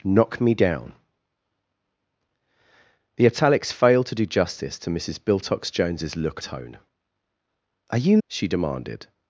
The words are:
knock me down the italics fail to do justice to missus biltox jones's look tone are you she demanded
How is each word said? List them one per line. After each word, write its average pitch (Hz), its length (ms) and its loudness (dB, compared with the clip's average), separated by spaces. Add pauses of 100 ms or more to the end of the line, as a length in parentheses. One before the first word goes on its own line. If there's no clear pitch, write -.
knock 101 380 2
me 117 140 2
down 80 380 0 (2250)
the 120 100 6
italics 143 440 2
fail 123 340 4
to - 100 -10
do 110 100 0
justice 85 540 -4
to - 100 -8
missus 82 300 -6
biltox - 520 -2
jones's 85 440 -4
look 78 260 -6
tone 62 380 -14 (1080)
are 120 140 -2
you 202 140 6 (100)
she - 200 -6
demanded 65 580 -4 (240)